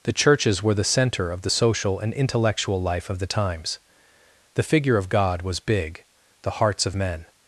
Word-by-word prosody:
The - - -1
churches 115 -9 +4
were 110 0 +3
the 105 0 -1
center 105 -6 +2
of 90 +2 -8
the 95 - 0
social 105 -3 +2
and 110 +1 -4
intellectual 115 -7 0
life 90 +2 -3
of 95 -2 -5
the 95 - -4
times. 90 -6 -3 0.8
The - - +1
figure 140 -7 +3
of 95 -2 -2
God 95 -4 +1
was 95 -3 -3
big 90 -5 -3 0.4
the - - -3
hearts - - +1
of - - -4
men. 90 -4 -4
100 Hz, 195 wpm, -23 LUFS, 90-110 Hz, 0.8 s, churches